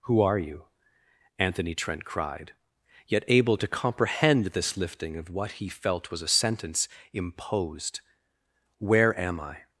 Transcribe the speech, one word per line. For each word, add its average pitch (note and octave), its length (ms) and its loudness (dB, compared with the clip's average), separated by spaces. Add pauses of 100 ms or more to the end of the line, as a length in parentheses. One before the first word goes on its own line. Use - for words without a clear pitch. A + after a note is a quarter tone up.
"Who A2+ 200 4
are G2+ 180 4
you?" D2+ 260 -8 (720)
Anthony F2+ 360 0
Trent D#2+ 300 -6
cried D#2 480 -6 (580)
yet G#2 160 2
able A#2+ 300 6
to G2+ 100 -2
comprehend A#2+ 800 2
this - 320 -2
lifting E2 400 -4
of E2 120 -10
what G2 240 -6
he G2+ 140 -8
felt F2+ 420 -4
was E2 120 -8
a E2 60 -8
sentence A2 600 0 (240)
imposed. F2 880 -6 (800)
"Where A2 400 4
am F2+ 200 -4
I?" D2 240 -12 (160)